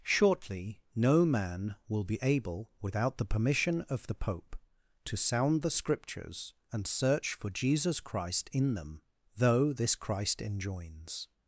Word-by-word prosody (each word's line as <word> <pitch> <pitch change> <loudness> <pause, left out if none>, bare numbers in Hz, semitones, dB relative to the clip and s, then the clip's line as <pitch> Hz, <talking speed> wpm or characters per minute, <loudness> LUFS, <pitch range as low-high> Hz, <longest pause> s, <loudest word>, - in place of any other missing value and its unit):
Shortly, 105 - +1
no 135 +9 +5
man 100 - -2
will 105 -1 -3
be 110 +4 -5
able 115 -7 -2
without 110 +6 -3
the - - -3
permission 140 - 0
of 130 -5 -7
the - - -6
pope, - - -8 0.5
to - - -2
sound 140 +6 +5
the 165 - +1
Scriptures, 150 0 0 0.2
and 105 -4 -2
search 135 +3 +4
for 105 - -8
Jesus 145 - +3
Christ 90 0 -1
in 135 -2 0
them, 80 -3 -12 0.3
though 125 +5 +3
this 115 -2 +3
Christ 105 -1 0
enjoins. 90 -6 -7
115 Hz, 140 wpm, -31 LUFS, 95-140 Hz, 0.5 s, no